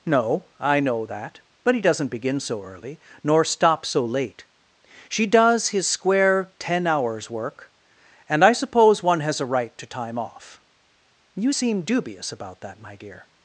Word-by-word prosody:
"No, -, -, 0 dB
I 145 Hz, +1 st, +2 dB
know 120 Hz, -5 st, -1 dB
that, 105 Hz, -1 st, -12 dB, 0.2 s
but 250 Hz, +1 st, +3 dB
he 240 Hz, -, -3 dB
doesn't 160 Hz, -6 st, +2 dB
begin 130 Hz, +3 st, -4 dB
so 120 Hz, -7 st, -6 dB
early, 95 Hz, -, -15 dB, 0.2 s
nor 155 Hz, +2 st, +4 dB
stop 160 Hz, 0 st, +2 dB
so -, -, 0 dB
late. 120 Hz, -2 st, -5 dB, 0.6 s
She 220 Hz, -, 0 dB
does 230 Hz, +1 st, +5 dB
his 195 Hz, -4 st, -1 dB
square 190 Hz, 0 st, +2 dB
ten 175 Hz, 0 st, -2 dB
hours 115 Hz, -9 st, -2 dB
work, 115 Hz, -1 st, -9 dB, 0.6 s
and 150 Hz, 0 st, +5 dB
I -, -, +8 dB
suppose 225 Hz, -5 st, +4 dB
one 175 Hz, -1 st, +3 dB
has 150 Hz, 0 st, -3 dB
a -, -, -1 dB
right 125 Hz, -3 st, -3 dB
to -, -, -13 dB
time 120 Hz, -2 st, -9 dB
off." 115 Hz, -4 st, -11 dB, 0.7 s
"You 250 Hz, +9 st, 0 dB
seem 235 Hz, -8 st, -1 dB
dubious 165 Hz, -, -4 dB
about 90 Hz, -2 st, -14 dB
that, 100 Hz, 0 st, -15 dB
my 105 Hz, -2 st, -18 dB
dear." 100 Hz, -3 st, -19 dB
150 Hz, 170 wpm, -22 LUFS, 115-195 Hz, 0.7 s, I